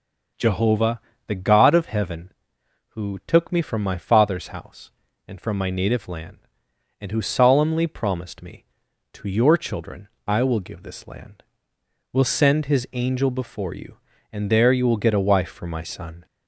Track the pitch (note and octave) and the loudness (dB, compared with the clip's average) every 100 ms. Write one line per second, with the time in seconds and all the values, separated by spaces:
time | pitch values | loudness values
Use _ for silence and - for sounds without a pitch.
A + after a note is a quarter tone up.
0 | _ _ _ _ A2+ F#2+ A2+ G#2+ A2+ A#2 | _ _ _ _ 0 2 2 2 0 -2
1 | _ _ - G2 F#2+ G#2+ C3 E3 - G#2+ | _ _ -8 -6 4 6 8 4 0 -4
2 | F#2+ E2 F2+ _ _ _ _ _ _ A2+ | -4 -6 -12 _ _ _ _ _ _ -8
3 | G2+ G2 - E3+ - F3 - A2 G2+ F2+ | -6 -8 2 2 2 -4 -2 -4 -2 -4
4 | - A2+ G#2+ F2+ - F2+ - - - _ | 4 4 4 0 -8 -14 -14 -20 -20 _
5 | _ _ - G2 - G2+ F#2+ F#2+ G2 A#2+ | _ _ -16 -8 -4 -2 -2 0 0 -2
6 | - E2 D#2+ - _ _ _ _ _ _ | -4 -10 -10 -18 _ _ _ _ _ _
7 | G2 A2 - - B2+ C#3 D3+ D#3+ E3 - | -6 -4 -4 2 4 4 2 0 -4 -2
8 | G#2+ F2 F2+ - F2 - _ _ _ _ | -4 -4 -6 -14 -16 -16 _ _ _ _
9 | _ - G2+ G2 C3 E3 - F2+ D#2+ C2 | _ -10 -4 2 2 2 -2 -8 -8 -16
10 | G2+ _ - G#2 C3 A2+ F2 F2 F2+ - | -18 _ -2 0 0 -2 -4 -14 -14 -16
11 | - - - G2+ _ _ _ _ _ _ | -16 -16 -16 -20 _ _ _ _ _ _
12 | _ B2+ C3 - C#3+ D3+ D3 C#3 A#2 B2 | _ 0 0 2 4 2 0 -2 -2 -4
13 | B2 B2+ C3+ B2+ B2 - F#2+ - - - | -2 0 -2 -2 -8 -6 -6 -6 -12 -18
14 | _ _ _ G#2+ G2+ A2 B2 B2+ B2 A2+ | _ _ _ -6 0 4 4 2 0 2
15 | A2+ G#2 G2 G2 F2 - F2 D#2+ E2 - | 2 2 2 2 2 -8 -6 -6 -8 -10
16 | E2 E2+ _ _ | -12 -12 _ _